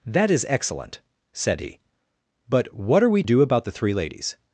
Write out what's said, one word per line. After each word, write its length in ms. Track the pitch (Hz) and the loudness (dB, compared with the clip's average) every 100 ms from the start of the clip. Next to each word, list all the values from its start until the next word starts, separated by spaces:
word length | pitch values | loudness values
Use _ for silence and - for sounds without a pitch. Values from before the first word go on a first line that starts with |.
"That 260 | 117 147 214 | -2 0 2
is 140 | 156 - | 0 0
excellent," 500 | 135 - 69 - - _ _ _ | -2 -2 -8 -12 -18 _ _ _
said 280 | - - 78 | -6 -4 -4
he. 200 | - - _ _ _ _ _ _ - | -6 -16 _ _ _ _ _ _ -2
"But 240 | 127 - | 0 0
what 300 | - 98 170 | -8 0 2
are 60 | 233 | 4
we 140 | 208 | 2
do 200 | 113 123 | 2 4
about 220 | 139 120 - | 4 2 -2
the 60 | |
three 220 | - 104 | -4 -2
ladies?" 420 | 101 78 - - - _ | 0 -4 -8 -12 -12 _